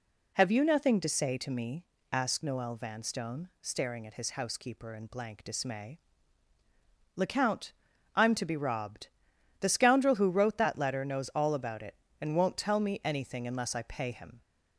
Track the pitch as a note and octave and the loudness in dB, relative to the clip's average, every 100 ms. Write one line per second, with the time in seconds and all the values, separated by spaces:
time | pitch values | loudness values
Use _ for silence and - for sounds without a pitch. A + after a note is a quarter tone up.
0 | _ _ _ - F#3 A#3 D#4 D4 C#4 G#3+ | _ _ _ 4 6 6 4 4 4 4
1 | D#3+ - C#3 B2+ - B2 A#2 D3+ _ _ | 2 0 0 -2 -4 -4 -4 -8 _ _
2 | _ C3 B2+ - D3+ C3 A#2+ A2+ A#2 G#2+ | _ -2 0 -2 -2 -2 -4 -6 -8 -8
3 | - - A#2 B2+ F3+ _ - - C3 A#2+ | -6 -6 -6 -6 -10 _ -8 -4 -4 -4
4 | A2 - A#2 - A#2 - B2+ A2 A#2 A2 | -10 -8 -8 -6 -6 -6 -10 -10 -10 -10
5 | A2 B2 A#2 G#2+ - - C3 G#2+ G#2 D#3+ | -10 -10 -10 -12 -10 -8 -6 -8 -10 -16
6 | _ _ _ _ _ _ _ _ _ _ | _ _ _ _ _ _ _ _ _ _
7 | _ - F#3 C4 B3 F#3+ - _ _ _ | _ -4 -2 2 2 0 -8 _ _ _
8 | _ - A3+ A3 E3 D#3 C#3 A2+ G#2 G#2+ | _ 4 4 4 0 -2 -2 -2 -6 -12
9 | - _ _ _ _ _ F#3+ - B3 C4+ | -20 _ _ _ _ _ -2 6 6 8
10 | C4+ G#3 G3 F3+ G#3+ - D#3+ - C#3 C3+ | 4 4 4 4 2 4 0 2 -2 -2
11 | C3+ C3+ B2+ D3+ D3+ D3 B2 G#2+ G#2+ _ | -4 -4 -2 0 2 0 -4 -8 -12 _
12 | _ _ D3+ D#3 F#3 - - G#3+ G#3 G3+ | _ _ -2 2 2 0 0 0 0 -2
13 | D3+ D3 B2 B2+ A#2+ B2+ A#2+ A#2+ - - | -2 -4 -4 -6 -4 -4 -4 -4 -6 -6
14 | B2+ A#2 E2+ A#2+ _ _ _ | -6 -6 -14 -18 _ _ _